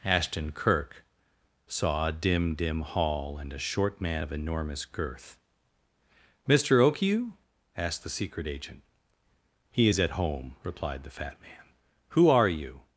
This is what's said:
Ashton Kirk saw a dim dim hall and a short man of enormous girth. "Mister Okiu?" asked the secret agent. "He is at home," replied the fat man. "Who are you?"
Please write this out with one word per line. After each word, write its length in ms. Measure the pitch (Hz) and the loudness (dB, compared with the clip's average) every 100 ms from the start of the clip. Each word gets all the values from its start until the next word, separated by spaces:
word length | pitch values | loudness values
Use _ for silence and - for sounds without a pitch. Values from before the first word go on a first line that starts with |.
Ashton 480 | 95 90 - - 76 | 2 0 0 -4 -6
Kirk 520 | - - 82 69 - _ _ _ _ _ _ _ | -2 2 2 -2 -16 _ _ _ _ _ _ _
saw 400 | - 87 76 80 | -4 -2 0 -2
a 40 | |
dim 440 | 80 95 87 85 | 0 0 2 0
dim 260 | 78 82 80 | -2 -4 -4
hall 560 | 76 92 80 76 71 73 | -4 -2 0 -2 -6 -10
and 160 | 71 | -10
a 60 | 69 | -8
short 420 | - - 101 - | -6 -2 -4 -4
man 220 | 85 80 | -4 -4
of 100 | 78 | -4
enormous 540 | 78 76 80 78 73 - | -6 -4 -4 -4 -8 -10
girth. 500 | - 73 64 - - _ _ _ _ _ _ _ _ _ _ - | -8 -8 -8 -20 -20 _ _ _ _ _ _ _ _ _ _ 2
"Mister 320 | 143 - 127 | 2 6 6
Okiu?" 540 | 135 147 196 214 240 - _ _ _ - | 6 4 0 0 -4 -10 _ _ _ -6
asked 280 | 85 - | -6 -6
the 120 | - - | -10 -6
secret 320 | 98 - 76 | -6 -6 -6
agent. 340 | 69 - - _ _ _ _ _ _ _ _ _ | -8 -12 -18 _ _ _ _ _ _ _ _ _
"He 200 | - 110 | 2 4
is 100 | 92 | 4
at 140 | 85 | 0
home," 440 | - 80 71 64 65 | 0 -2 -4 -8 -10
replied 400 | - 73 76 67 | -12 -6 -6 -6
the 80 | 69 | -12
fat 320 | - 73 - | -10 -10 -10
man. 220 | - - - _ _ _ _ | -20 -20 -20 _ _ _ _
"Who 200 | - 170 | 4 6
are 180 | 127 104 | 8 4
you?" 340 | 80 67 69 _ | 2 -6 -12 _